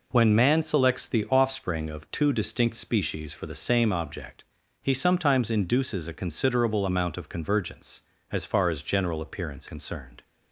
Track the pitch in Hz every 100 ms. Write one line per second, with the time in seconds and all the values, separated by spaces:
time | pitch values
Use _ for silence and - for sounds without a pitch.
0 | _ 123 113 107 131 160 156 147 127 127
1 | - 113 101 131 131 - - 82 78 78
2 | - - 147 117 101 - 117 - - 113
3 | 87 78 76 - 78 76 - 120 113 90
4 | 78 - - - _ _ _ _ - 131
5 | 180 180 147 131 110 110 90 127 131 95
6 | 78 80 90 - 131 120 117 104 98 92
7 | 87 87 82 87 80 104 92 87 - -
8 | _ _ _ 98 - 107 90 78 - 98
9 | 90 80 78 - 82 69 - 78 - 78
10 | 65 - _ _ _